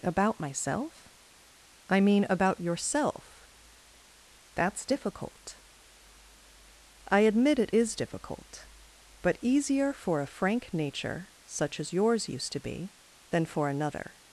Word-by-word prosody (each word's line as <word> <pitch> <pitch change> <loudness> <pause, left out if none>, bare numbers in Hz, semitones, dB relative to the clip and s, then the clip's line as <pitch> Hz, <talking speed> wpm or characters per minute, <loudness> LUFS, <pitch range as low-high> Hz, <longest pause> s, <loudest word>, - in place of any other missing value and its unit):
"About 195 +4 +1
myself?" 155 - -5 0.8
"I 190 0 +5
mean, 200 0 +6
about 190 0 +3
yourself!" 175 +12 -2 1.1
"That's - - -1
difficult." 270 +2 -6 1.5
"I 200 +1 +6
admit 235 +7 +5
it 215 - +1
is 225 +2 +3
difficult; - - -10 0.6
but - - +2
easier 275 +2 +2
for 170 - -2
a 140 - -5
frank 200 - -2
nature, 160 +3 -5
such 150 -1 -4
as 155 - -7
yours 215 +3 +2
used 130 0 -5
to 145 - -4
be, 175 +7 -9 0.4
than 170 -1 +2
for 150 -2 -2
another." 145 +1 -5
195 Hz, 115 wpm, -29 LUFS, 160-230 Hz, 1.5 s, mean